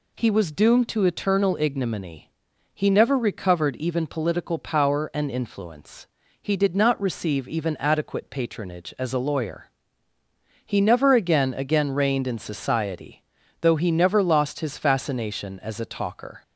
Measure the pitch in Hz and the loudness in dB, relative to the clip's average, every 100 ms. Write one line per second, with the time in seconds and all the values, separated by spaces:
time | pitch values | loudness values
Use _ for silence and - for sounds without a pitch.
0 | _ - 226 208 180 147 220 240 240 226 | _ -2 2 2 0 2 4 4 2 0
1 | 185 - - 196 196 143 151 139 120 107 | 0 0 0 2 2 0 -2 0 -2 -4
2 | 90 80 _ _ _ _ _ _ 202 196 | -6 -12 _ _ _ _ _ _ 2 4
3 | 233 269 226 - 190 175 151 131 165 160 | 4 2 0 0 0 2 0 0 -2 -2
4 | 160 165 160 165 - 165 - 156 143 143 | -4 -2 -2 -2 -4 -6 -2 0 2 0
5 | 156 151 151 123 120 - 85 78 - - | -2 -4 -4 -4 -6 -8 -12 -12 -18 -20
6 | - _ _ _ - 196 196 180 214 - | -20 _ _ _ -4 0 0 2 2 2
7 | 196 - 165 139 123 160 151 151 147 151 | -2 -2 -2 -2 -2 -4 -2 -2 0 0
8 | - 131 - - 120 - 95 87 - - | -2 -8 -6 -6 -6 -6 -10 -10 -14 -8
9 | 123 127 135 143 104 - - _ _ _ | -4 -2 0 -2 -2 -8 -18 _ _ _
10 | _ _ _ _ _ _ _ 202 202 233 | _ _ _ _ _ _ _ 2 4 4
11 | 269 247 170 151 131 123 139 156 143 135 | 6 4 4 2 2 -2 0 0 2 0
12 | 139 135 131 117 - 104 - 120 104 90 | 0 0 -2 -4 -8 -8 -2 -2 -2 -6
13 | - - _ _ _ _ 165 160 170 165 | -12 -20 _ _ _ _ 2 2 2 4
14 | 180 202 185 156 147 - 156 - 147 131 | 4 4 4 2 2 -4 -8 -2 0 0
15 | - 131 110 - 98 95 110 107 113 - | 0 -4 -4 -6 -10 -8 -8 -6 -8 -6
16 | 92 - - 101 _ | -8 -8 -16 -16 _